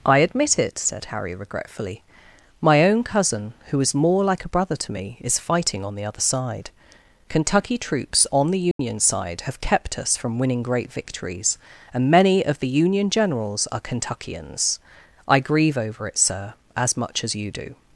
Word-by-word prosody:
"I 135 +1 +7
admit 255 - +3
it," - - -1
said - - -1
Harry - - -7
regretfully. - - -10 0.6
"My 155 -1 +6
own 215 +5 +4
cousin, 115 - -1 0.2
who 145 - -1
is 135 - +3
more 170 +7 +3
like 190 -2 0
a 170 - -12
brother 180 -2 -1
to 120 - -6
me, 100 +4 -9
is 120 +1 +2
fighting 170 - -1
on 100 +1 -8
the 100 0 -8
other 105 +3 -8
side. 130 -3 -1 0.6
Kentucky 200 +9 +1
troops 150 - +3
on 140 +4 +2
the 190 - 0
Union 140 -11 -3
side 90 -4 +2
have - - -9
kept - - -1
us - - +1
from 120 -1 -5
winning 130 -2 -1
great 120 -1 -3
victories, - - -3 0.4
and 125 +3 +1
many 190 +2 +6
of 150 -1 -2
the 130 - -2
Union 180 +9 +2
generals 125 - 0
are - - -4
Kentuckians. - - -3 0.5
I 135 - +6
grieve 150 +2 +2
over 110 -1 -5
it, - - -11
sir, 100 +3 +2 0.2
as 125 0 +1
much 120 -1 -3
as 115 -2 -2
you 105 -1 -7
do." - - -11
135 Hz, 180 wpm, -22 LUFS, 115-175 Hz, 0.6 s, I